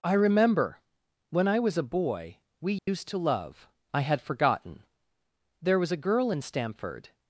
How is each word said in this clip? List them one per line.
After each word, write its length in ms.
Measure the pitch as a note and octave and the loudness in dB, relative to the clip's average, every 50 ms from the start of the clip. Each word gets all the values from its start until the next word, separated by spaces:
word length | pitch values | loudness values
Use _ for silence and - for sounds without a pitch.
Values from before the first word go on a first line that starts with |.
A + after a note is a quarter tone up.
| - | 0
I 100 | E3+ F#3+ | 0 2
remember, 640 | G3+ G#3 G3+ G3+ G#3 A3 A#3 G#3+ E3+ B2 E2 - _ _ _ _ _ _ _ _ _ _ _ | 4 4 4 6 6 4 4 4 2 0 0 -4 _ _ _ _ _ _ _ _ _ _ _
when 180 | - F3 F#3 | 0 0 2
I 120 | G3 G#3 A#3 | 2 2 2
was 180 | A#3+ G#3+ D#3+ | 0 0 0
a 140 | E3+ D3 A#2+ | -2 -4 -2
boy, 480 | - F3+ F3+ C#3 G#2+ F2 E2 E2 F#2 _ _ _ _ _ | -2 -2 0 0 -2 -4 -6 -12 -16 _ _ _ _ _
we 140 | D#3 F#3+ G#3 | -4 -4 -4
used 340 | F#3+ _ G3 G3 - - - | -2 _ -4 -4 -4 -6 -8
to 100 | - F#3+ | -6 -2
love. 480 | E3+ D#3 B2+ G2+ E2+ C2+ - - - _ _ _ _ _ - | 0 0 0 0 -4 -10 -16 -18 -20 _ _ _ _ _ -4
I 60 | C#3+ | -2
had 220 | C3+ D3 D3+ C3 | 0 0 0 -2
forgotten. 640 | - - C#3 A#2 D3+ C3+ A2 - _ F2 D#2+ - - _ _ _ _ _ _ _ _ _ _ _ _ _ _ _ | 0 -8 -2 2 2 2 2 0 _ -14 -16 -16 -18 _ _ _ _ _ _ _ _ _ _ _ _ _ _ _
There 160 | E3 F3+ F#3+ | 0 2 2
was 140 | F#3+ F3 D3+ | 2 2 0
a 60 | F3+ | -2
girl 340 | D#3 C3 F#3+ G#3+ B3 B3+ A#3+ | -4 -2 0 0 0 0 0
in 140 | F#3+ D3 | -2 -4
Stamford... 720 | B2+ - - C#3 A#2 A2+ G#2 - - F2+ C2+ A1+ - - _ _ _ | -4 -4 -4 -4 -4 -4 -6 -8 -8 -8 -8 -10 -16 -20 _ _ _